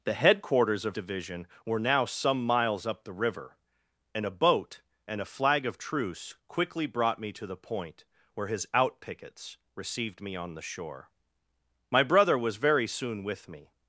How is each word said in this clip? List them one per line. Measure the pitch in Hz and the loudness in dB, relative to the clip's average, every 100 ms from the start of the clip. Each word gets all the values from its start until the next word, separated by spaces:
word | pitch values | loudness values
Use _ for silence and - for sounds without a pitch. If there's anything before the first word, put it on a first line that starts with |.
The | - | -2
headquarters | 107 151 202 - 131 110 104 | 4 6 6 2 4 4 2
of | 107 | -2
division | 104 92 95 85 87 85 - - | -6 -6 -6 -6 -10 -10 -14 -4
were | 110 | -2
now | 117 139 | 2 2
some | 120 - 143 135 | 0 0 0 0
miles | 120 120 117 101 113 | 2 2 2 0 -4
up | 107 | -6
the | - | -10
river, | 90 117 87 65 _ _ _ _ _ _ | -2 -2 -2 -14 _ _ _ _ _ _
and | 107 | -6
a | 104 | -4
boat | 92 170 127 85 - _ _ - | 2 4 4 -2 -20 _ _ -8
and | 104 | -6
a | |
flag | 95 - 135 147 127 | -6 0 2 2 -2
of | - | -8
truce | - 151 104 82 - - _ | -6 -2 -2 -6 -14 -18 _
quickly | - 175 165 147 | -4 -2 -2 -4
brought | 117 117 - | 2 0 0
me | 107 | -8
to | 95 101 | -8 -8
the | 110 | -10
point | - 107 82 - _ _ _ | -6 -6 -6 -12 _ _ _
where | - 101 | -8 -4
his | 107 - | -4 0
out | 123 131 _ | 2 2 _
pickets | - 90 - - - - _ | -12 -12 -14 -16 -16 -16 _
received | - 95 - 113 90 | -10 -8 -6 -6 -6
me | 101 92 | -8 -6
on | 87 | -8
the | 80 | -8
shore. | - - 80 67 - _ _ _ _ _ _ _ _ | -10 -8 -10 -10 -16 _ _ _ _ _ _ _ _
My | 127 | 2
brother | 131 185 190 135 | 6 6 6 4
was | 117 104 | 2 2
very | 143 147 113 | 4 4 2
soon | - 123 107 | -4 -4 -4
with | 98 98 - | -6 -6 -10
me. | 78 73 _ | -18 -18 _